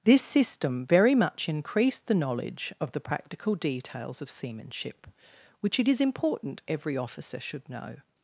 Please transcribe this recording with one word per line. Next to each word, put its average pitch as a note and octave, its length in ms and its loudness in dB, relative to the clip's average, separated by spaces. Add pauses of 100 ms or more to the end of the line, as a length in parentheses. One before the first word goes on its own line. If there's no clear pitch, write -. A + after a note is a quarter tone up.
This B3+ 200 8
system C3 640 0
very F#3+ 260 6
much G#3+ 340 2
increased G#3 600 0
the A3 80 2
knowledge C3+ 680 -2
of D3+ 100 -4
the D3 80 -4
practical - 540 -4
details B2+ 680 -6
of C#3 120 -10
seamanship, - 760 -10 (540)
which - 180 0
it B3 120 4
is B3+ 100 2
important C4+ 680 0
every D3 280 -2
officer - 420 -6
should - 300 -10
know. B2 300 -10 (260)